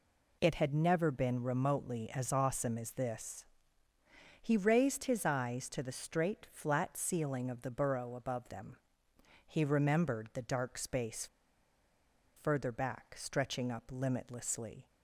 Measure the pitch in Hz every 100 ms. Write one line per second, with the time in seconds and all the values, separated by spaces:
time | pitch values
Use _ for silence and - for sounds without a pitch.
0 | _ _ _ _ 170 - 147 147 165 175
1 | 165 131 127 123 123 127 135 143 - 120
2 | 113 135 123 135 135 - 123 117 113 -
3 | 123 110 - - - _ _ _ _ _
4 | _ - - - - 226 196 233 269 -
5 | - 233 165 139 123 123 - - 127 -
6 | - 165 170 214 - - 156 147 185 -
7 | - 175 147 131 127 120 131 120 143 131
8 | 123 120 131 123 - 95 - 127 _ _
9 | _ _ _ - _ 165 143 147 143 156
10 | 160 113 110 - 120 131 127 - - 131
11 | 113 - - _ _ _ _ _ _ _
12 | _ _ _ - 151 147 131 117 131 -
13 | - - - 147 131 - 123 117 - 127
14 | 131 127 - 120 - - 113 135 - _